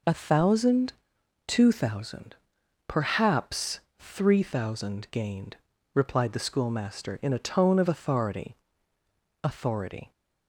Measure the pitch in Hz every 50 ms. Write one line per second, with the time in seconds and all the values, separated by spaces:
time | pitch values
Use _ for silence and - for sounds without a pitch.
0 | _ 170 165 - - - 156 151 170 190 214 220 240 247 247 254 254 254 - _
1 | _ _ _ _ _ _ _ _ _ - - - 240 240 220 - - 113 107 101
2 | 107 - - - - - - _ _ _ _ _ _ _ _ _ _ - - 156
3 | 147 - - - 220 214 160 120 - _ - - - - - - _ _ _ _
4 | - - - - 190 202 101 - - - - 131 113 110 110 - - 101 101 101
5 | - _ - 117 110 104 101 95 98 101 - _ _ _ _ _ _ _ _ 143
6 | 135 - - 135 123 113 107 117 - - - 135 123 117 117 113 104 98 - -
7 | - - 98 - - 139 131 113 - - - 190 185 185 190 190 180 175 160 -
8 | - - 139 123 113 104 95 95 - - - _ _ _ _ _ _ _ _ _
9 | _ _ _ _ _ _ _ _ - 147 - - - 131 113 104 95 90 - -
10 | - - _ _ _ _ _ _ _